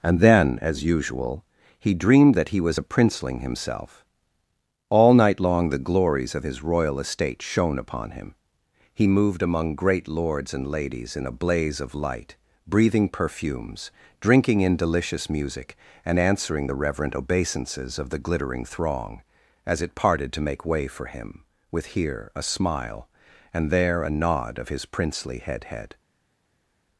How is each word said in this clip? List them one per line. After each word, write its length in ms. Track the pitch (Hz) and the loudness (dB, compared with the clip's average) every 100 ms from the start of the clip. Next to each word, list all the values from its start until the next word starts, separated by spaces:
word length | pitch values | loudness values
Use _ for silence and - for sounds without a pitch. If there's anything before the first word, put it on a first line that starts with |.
And 160 | 85 85 | 2 6
then, 400 | 110 110 73 62 | 8 8 6 0
as 220 | 82 69 | -4 -2
usual, 600 | 78 82 69 64 62 73 _ _ _ _ | 0 0 -2 -6 -6 -8 _ _ _ _
he 140 | 107 | -2
dreamed 420 | 90 95 139 143 | 2 6 8 8
that 160 | 95 76 | 6 0
he 100 | 101 | 0
was 200 | 85 78 | 0 -2
a 60 | |
princeling 580 | - - 117 - 65 64 | -2 4 4 2 -6 -6
himself. 640 | 64 60 - 55 - - _ _ _ _ _ _ _ _ _ | -6 -6 -6 -8 -10 -20 _ _ _ _ _ _ _ _ _
All 240 | 107 117 | 8 10
night 260 | 123 107 95 | 10 6 4
long 320 | 90 87 85 | 2 2 0
the 80 | 69 | -2
glories 560 | 69 92 90 69 60 | 0 2 2 0 -2
of 80 | 73 | -6
his 200 | 76 64 | -6 -6
royal 360 | 76 85 78 69 | -2 0 0 -2
estate 420 | 69 - 76 62 | -8 -4 -4 -4
shone 380 | - - 85 69 | -4 -2 0 -2
upon 320 | 58 60 57 | -6 -10 -10
him; 240 | 58 50 - _ _ _ _ _ | -12 -16 -20 _ _ _ _ _
he 140 | - 104 | 0 2
moved 340 | 98 104 87 | 4 2 0
among 340 | 90 82 80 | -2 0 -2
great 320 | 73 92 92 - | 0 0 0 -2
lords 460 | 78 82 73 67 | -4 -2 -4 -6
and 140 | 67 67 | -6 -6
ladies, 500 | 76 69 62 58 76 | -6 -6 -8 -10 -8
in 80 | |
a 60 | 65 | -8
blaze 500 | 62 87 87 78 71 | -4 0 0 0 -4
of 140 | 67 | -8
light, 400 | 73 71 62 - - _ _ - | -6 -6 -8 -14 -20 _ _ -2
breathing 420 | 101 113 110 98 | 2 4 4 0
perfumes, 840 | - 80 - 78 64 52 52 - _ - _ | 0 -4 -4 -6 -6 -8 -14 -16 _ -20 _
drinking 400 | 101 131 127 104 | 4 6 6 2
in 160 | 92 87 | 2 2
delicious 540 | 85 85 - 80 - | 2 0 -2 -8 -4
music, 440 | 78 69 65 - - - - | -4 -4 -8 -16 -20 -20 -12
and 140 | 85 87 | -2 2
answering 500 | 90 101 - 76 69 | 2 0 -2 -4 -4
the 80 | |
reverent 400 | 69 73 71 73 | -2 -4 -2 -4
obeisances 840 | 69 67 90 87 - 62 - 65 - | -4 -2 0 0 -4 -8 -10 -10 -8
of 120 | 67 | -8
the 80 | 76 | -6
glittering 460 | - 85 67 62 | -4 -4 -4 -6
throng 580 | 58 - 82 67 52 55 _ _ _ _ - | -8 -4 -4 -4 -8 -14 _ _ _ _ -6
as 140 | 80 | -4
it 140 | 85 | -4
parted 360 | - 104 80 67 | 0 0 2 -2
to 100 | - | -4
make 260 | 73 67 78 | -4 -4 -4
way 200 | 80 67 | -4 -4
for 200 | - 64 | -10 -14
him, 360 | 65 53 - _ _ _ | -12 -16 -18 _ _ _
with 160 | 82 - | -8 -4
here 440 | 98 78 60 52 | -4 -4 -6 -10
a 80 | 76 | -10
smile, 680 | - - 90 76 58 52 - _ _ - _ | -8 -2 -2 -2 -8 -12 -18 _ _ -20 _
and 180 | 85 78 | -4 0
there 320 | 90 87 87 | 2 2 0
a 80 | 78 | -2
nod 480 | 76 82 76 57 60 | -2 0 -2 -4 -10
of 100 | 64 | -8
his 160 | 69 | -10
princely 540 | - - 82 - 67 62 | -8 -4 -4 -6 -10 -10
head 260 | - 58 | -8 -10
head. 300 | - 57 50 - _ _ _ _ _ _ _ _ _ | -10 -14 -14 -20 _ _ _ _ _ _ _ _ _